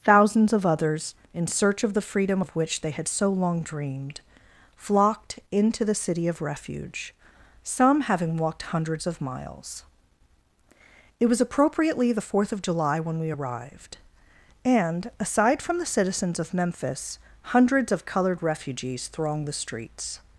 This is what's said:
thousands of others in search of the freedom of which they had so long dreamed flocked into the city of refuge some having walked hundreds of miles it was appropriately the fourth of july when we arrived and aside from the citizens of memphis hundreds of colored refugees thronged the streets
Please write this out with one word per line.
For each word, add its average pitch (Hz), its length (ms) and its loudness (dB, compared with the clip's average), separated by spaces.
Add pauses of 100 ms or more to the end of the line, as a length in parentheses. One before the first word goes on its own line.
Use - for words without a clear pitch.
thousands 208 480 6
of 202 140 2
others 156 480 0 (180)
in 170 140 -4
search 202 380 0
of 208 100 0
the 202 80 0
freedom 196 400 0
of - 180 -4
which 160 260 -2
they 156 100 -4
had 156 160 -6
so 196 220 0
long 175 340 0
dreamed 139 580 -8 (540)
flocked 208 640 2 (100)
into 214 340 2
the 208 120 2
city 170 320 -2
of 165 120 -2
refuge 143 760 -8 (480)
some 269 380 4
having 170 340 0
walked 160 280 -2
hundreds 160 440 -2
of 165 120 -6
miles 139 640 -10 (1400)
it 240 60 6
was 240 160 4
appropriately 302 680 2
the 214 100 0
fourth 202 300 0
of 202 100 -6
july 160 380 0
when 160 180 -4
we 160 140 -4
arrived 131 720 -10 (640)
and 185 520 2
aside 220 440 2
from 349 180 -2
the 349 60 -4
citizens 185 560 -2
of - 120 -6
memphis 175 640 -4 (360)
hundreds 247 400 4
of 175 120 -4
colored 185 380 -2
refugees 131 640 -4
thronged 151 400 -4
the 147 60 -6
streets - 680 -10 (200)